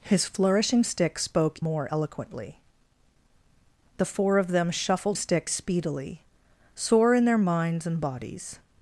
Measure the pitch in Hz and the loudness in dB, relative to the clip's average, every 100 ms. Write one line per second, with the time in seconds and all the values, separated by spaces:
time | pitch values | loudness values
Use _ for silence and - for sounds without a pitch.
0 | - 196 - - 190 196 220 240 233 - | 2 0 0 0 2 2 4 2 2 0
1 | 170 - - - 156 - 160 156 139 156 | -2 -2 -2 0 0 -2 -4 -4 -4 -4
2 | 151 - 110 120 107 - _ _ _ _ | -4 -6 -10 -12 -14 -18 _ _ _ _
3 | _ _ _ _ _ _ _ _ _ - | _ _ _ _ _ _ _ _ _ -4
4 | - - 196 196 180 175 170 - - 185 | -4 0 2 2 2 0 0 -2 0 0
5 | 208 202 - 170 - - - 175 160 143 | 0 -4 0 -2 0 -6 -2 -2 -2 -6
6 | 135 160 _ _ _ _ _ - - 226 | -8 -14 _ _ _ _ _ -10 2 4
7 | 233 247 240 226 185 170 165 165 170 165 | 6 4 4 4 2 2 0 -2 -4 -4
8 | 147 127 110 160 - - _ _ | -4 -6 -10 -12 -14 -18 _ _